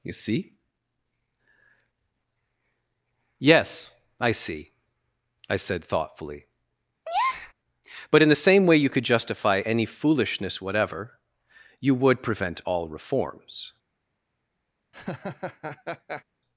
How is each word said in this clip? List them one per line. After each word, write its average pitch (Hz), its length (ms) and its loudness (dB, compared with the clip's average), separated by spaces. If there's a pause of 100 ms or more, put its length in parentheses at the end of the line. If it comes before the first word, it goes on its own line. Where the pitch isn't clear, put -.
You - 100 -10
see?' - 400 -4 (2750)
"Yes, 135 520 4 (280)
I 120 120 2
see," 80 400 -4 (760)
I 101 100 0
said 90 260 -2
thoughtfully; 73 640 -6 (1600)
"but 151 120 6
in 156 60 6
the 151 80 6
same 190 320 6
way 165 100 6
you 151 140 2
could 131 140 0
justify 107 580 0
any 113 260 0
foolishness 113 760 -2
whatever. 95 580 -4 (640)
You 135 140 2
would 127 280 2
prevent 95 420 -4
all 87 240 -2
reforms." - 840 -8 (2750)